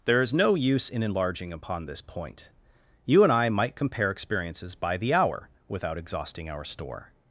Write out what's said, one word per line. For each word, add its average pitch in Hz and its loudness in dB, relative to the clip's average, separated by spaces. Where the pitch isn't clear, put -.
There 123 4
is 120 2
no 196 4
use 135 2
in 117 -2
enlarging 92 0
upon 82 -6
this 71 -8
point. - -12
You 175 6
and 175 6
I 117 4
might 110 0
compare 117 0
experiences 90 -4
by 90 -2
the 117 0
hour 160 0
without 85 -4
exhausting 82 -6
our 76 -8
store. - -10